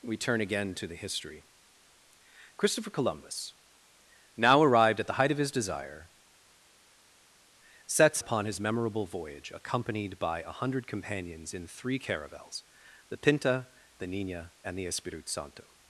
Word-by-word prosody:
We 110 -2 -4
turn 120 -1 +1
again 100 -2 -1
to - - -6
the - - -12
history. - - -6 1.1
"...Christopher - - +1
Columbus, - - -3 0.8
now 130 +6 +9
arrived 115 -6 +7
at 110 - -2
the - - -3
height 135 +2 +6
of 150 - 0
his 145 -1 +1
desire, 90 - -5 1.7
sets 155 -1 +6
upon 110 -7 -1
his 105 -2 -4
memorable 110 0 -1
voyage 85 - -10
accompanied 105 -6 -4
by 85 0 -2
a 80 - -11
hundred 125 +7 -3
companions 90 -6 -7
in 90 -3 -10
three 130 +9 -4
caravels, 75 - -7 0.5
the - - -9
Pinta, 130 -3 +3 0.3
the 95 - -8
Nina 90 -3 -7
and 90 - -7
the 95 -2 -5
Espiritu 85 - -5
Santo." - - -7
110 Hz, 140 wpm, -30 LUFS, 90-125 Hz, 1.7 s, now